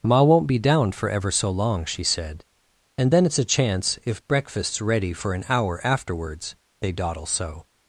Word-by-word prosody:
"Ma 125 +5 +6
won't 165 +3 +6
be 130 - +2
down 140 -2 +3
for - - -4
ever 100 -1 -2
so 100 +2 +2
long," 100 -2 -2
she 90 - -5
said, 80 -2 -1 0.5
"and 130 -1 +2
then 175 +1 +6
it's 155 -3 +1
a - - +3
chance 105 -9 +1
if 115 -4 -6
breakfast's 140 -5 -2
ready 105 -5 -1
for 95 +3 -5
an 95 +1 -6
hour 105 -9 0
afterwards, 85 -11 -4 0.3
they 95 - -2
dawdle 85 -3 -6
so. 80 0 -4
100 Hz, 190 wpm, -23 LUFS, 85-130 Hz, 0.5 s, Ma